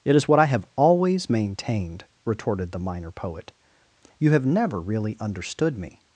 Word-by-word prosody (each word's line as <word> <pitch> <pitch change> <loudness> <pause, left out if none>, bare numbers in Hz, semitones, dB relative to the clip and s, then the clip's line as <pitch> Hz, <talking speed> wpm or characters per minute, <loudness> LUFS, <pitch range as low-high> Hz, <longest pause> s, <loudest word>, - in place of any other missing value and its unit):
"It 140 - +4
is 145 -2 +4
what 150 0 +7
I 155 - +8
have 130 -6 -1
always 180 +5 +4
maintained," 100 -4 -3 0.2
retorted 100 -5 -3
the 95 - -8
Minor 90 -2 -8
Poet; 95 -3 -11 0.7
"you 150 0 +3
have 150 -4 +3
never 210 - +1
really 110 +3 -4
understood 105 - -3
me." 90 -4 -12
110 Hz, 165 wpm, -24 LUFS, 95-150 Hz, 0.7 s, I